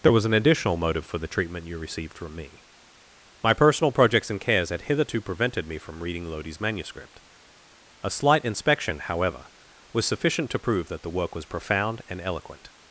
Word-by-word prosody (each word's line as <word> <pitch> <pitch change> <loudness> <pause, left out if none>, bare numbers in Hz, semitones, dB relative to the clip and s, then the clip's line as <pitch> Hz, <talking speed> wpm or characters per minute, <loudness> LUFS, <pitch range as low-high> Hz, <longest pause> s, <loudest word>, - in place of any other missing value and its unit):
"There - - +8
was 115 -1 +5
an 110 - +1
additional 110 - +4
motive 80 -2 -1
for - - -6
the - - -7
treatment 85 -2 -4
you 85 0 -9
received 80 0 -8
from 80 -3 -12
me. 75 -3 -14 0.8
My 115 0 +6
personal 150 +2 +5
projects 120 -3 +5
and 100 -3 -5
cares 90 -5 +3
had 85 - -5
hitherto 145 -6 0
prevented 120 -4 -2
me 80 -1 -8
from 80 +1 -13
reading 85 0 -6
Lodi's 80 -1 -9
manuscript; 110 -2 -6 0.8
a - - -3
slight 145 +1 +4
inspection, 110 - +1
however, 85 +3 -3 0.4
was - - +2
sufficient - - +1
to - - -2
prove - - -1
that - - -9
the 85 - -7
work 90 0 -3
was - - -8
profound 105 +3 -2
and 90 - -8
eloquent. 90 -3 -8
90 Hz, 185 wpm, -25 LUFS, 85-115 Hz, 0.8 s, There